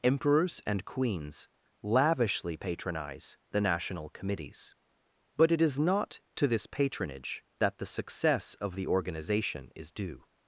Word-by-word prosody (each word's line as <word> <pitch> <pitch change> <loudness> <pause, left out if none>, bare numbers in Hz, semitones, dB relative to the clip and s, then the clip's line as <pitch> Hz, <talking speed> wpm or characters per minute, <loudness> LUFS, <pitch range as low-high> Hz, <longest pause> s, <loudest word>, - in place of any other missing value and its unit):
Emperors 145 +6 +4
and 100 -3 -1
queens 95 - -2 0.4
lavishly 115 - +3
patronize 80 -6 -4
the 105 - +2
national 85 -4 -1
committees. 95 -7 -4 0.6
But 160 +1 +7
it 165 -1 +3
is 145 -4 +4
not 185 +7 +1 0.2
to 145 - +4
this 115 -4 +2
patronage 75 - -3 0.2
that - - +2
the - - -6
success - - +3
of 100 -2 -5
the 95 0 -4
organization 95 +3 -1
is - - -5
due. - - -7
105 Hz, 130 wpm, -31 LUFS, 85-140 Hz, 0.6 s, But